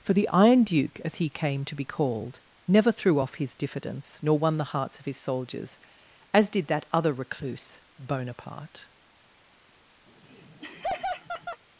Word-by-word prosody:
For 195 - +1
the 205 +2 +3
Iron 230 +7 +8
Duke, 165 -10 0
as 165 - -5
he 165 -3 -1
came 140 -1 -3
to 150 - -7
be 140 -1 -5
called, 125 -3 -3 0.3
never 215 +5 +7
threw 180 -8 +3
off 135 -1 -1
his 135 -4 -5
diffidence 140 0 -8
nor 155 0 +4
won 160 0 +2
the 150 -3 -4
hearts 135 -2 -4
of 140 - -21
his 140 -1 -5
soldiers, 130 -2 -6 0.5
as 205 0 +7
did 195 -6 -2
that 155 -2 -1
other 165 -1 +3
recluse, 130 0 -8 0.2
Bonaparte. 135 +2 -8
150 Hz, 140 wpm, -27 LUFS, 135-170 Hz, 0.5 s, Iron